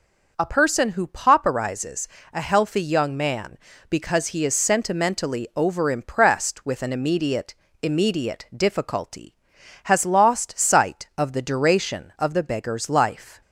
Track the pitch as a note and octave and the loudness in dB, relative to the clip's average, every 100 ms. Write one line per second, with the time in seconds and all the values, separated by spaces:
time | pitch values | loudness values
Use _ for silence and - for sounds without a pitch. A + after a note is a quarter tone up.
0 | _ _ _ - E3 - D4+ - A#3+ F3+ | _ _ _ -6 -2 2 2 2 0 -2
1 | F3+ - C4 D4 F3+ B2 G#2+ F#2+ E2 - | -6 0 4 6 4 0 -4 -6 -10 -10
2 | - - - E3 C#3+ G3+ G#3+ G#3 D#3+ D#3 | -12 -14 -12 -10 2 2 2 -2 0 0
3 | D3 C#3 D3 B2 D2 - - - _ E3 | 0 -2 -2 -4 -8 -18 -20 -20 _ -4
4 | - E3+ - E3+ D3 - - G#3+ A3+ E3+ | 0 -2 -2 -4 -2 -2 0 0 0 -2
5 | E3+ F#3 D3 B2 A#2 - E3 F3+ D3+ B2 | -2 -2 -4 -6 -6 -2 -2 0 -2 -2
6 | - - G#3+ A2 - - - B2+ B2+ B2+ | -4 4 4 4 -2 -8 -6 -6 -4 -4
7 | C#3 E3+ D3+ B2 - - _ _ D#3+ D3+ | -2 -2 -2 -2 -6 -20 _ _ -2 0
8 | G#3+ E3+ A#2 - - B2 G3 F3 - G#2 | 0 0 -6 -8 -14 -2 -2 0 -4 -6
9 | F2 - A1 _ _ _ - - - F#3+ | -6 -16 -20 _ _ _ -20 -16 2 2
10 | F#3 F#3+ A3 A#3+ - - - E3 G2 - | 4 4 4 4 -8 -4 2 4 2 -6
11 | - - C#3+ C3 B2+ C3 D3+ F#3 - G2+ | -14 -6 -4 -4 -4 0 2 2 0 -10
12 | - - D3+ E3 D3+ A2+ A#2 A2+ - D3 | -12 -4 -2 -2 -4 -6 -6 -8 0 0
13 | A2+ - - - _ | 0 -2 -20 -20 _